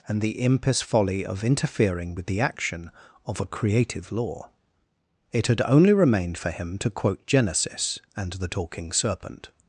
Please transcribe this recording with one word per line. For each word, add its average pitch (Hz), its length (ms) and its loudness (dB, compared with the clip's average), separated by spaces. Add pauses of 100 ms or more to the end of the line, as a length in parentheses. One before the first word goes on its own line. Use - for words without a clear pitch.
and 107 140 0
the 110 200 -2
impious 127 400 2
folly 95 440 2
of 95 180 -6
interfering 95 720 0
with 92 120 -8
the 98 140 -2
action 87 500 -4 (360)
of 104 140 -6
a 98 60 -2
creative 104 640 0
law. 104 380 -6 (840)
It 117 140 0
had 113 160 2
only 170 320 8
remained 104 440 4
for 87 120 -4
him 90 300 -8
to 117 100 -2
quote - 360 -2
Genesis, - 760 0 (160)
and 95 180 -6
the 92 140 -4
talking 85 440 -6
serpent! - 580 -4 (180)